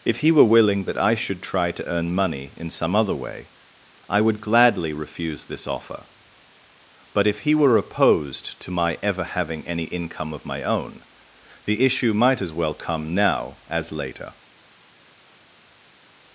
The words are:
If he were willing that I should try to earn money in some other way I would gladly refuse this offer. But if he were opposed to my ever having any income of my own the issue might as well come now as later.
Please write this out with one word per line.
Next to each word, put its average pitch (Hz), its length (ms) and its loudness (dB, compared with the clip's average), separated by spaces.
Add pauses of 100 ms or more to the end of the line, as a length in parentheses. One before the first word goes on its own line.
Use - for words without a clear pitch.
If - 180 0
he 156 100 4
were 151 140 8
willing 104 400 6
that 90 120 -4
I 95 160 2
should 98 300 -4
try 87 280 0
to - 140 -8
earn 85 300 -2
money 76 400 -2
in 82 140 -8
some 85 260 -4
other 104 180 2
way 58 360 -8 (600)
I 104 100 2
would 107 220 2
gladly 107 520 2
refuse 76 520 -6
this - 220 -8
offer. - 380 -8 (1080)
But 101 140 4
if 104 140 0
he 151 120 2
were 143 240 6
opposed 95 840 0
to - 100 -10
my 85 320 0
ever 92 200 -2
having 80 440 -4
any 85 160 -4
income 82 500 -6
of 73 120 -10
my 69 180 -6
own 85 420 -4 (600)
the 107 200 2
issue 120 300 2
might 117 260 2
as 87 100 -4
well 78 220 -2
come 78 400 -4
now 71 540 0
as 82 240 -4
later. 71 420 -8 (2000)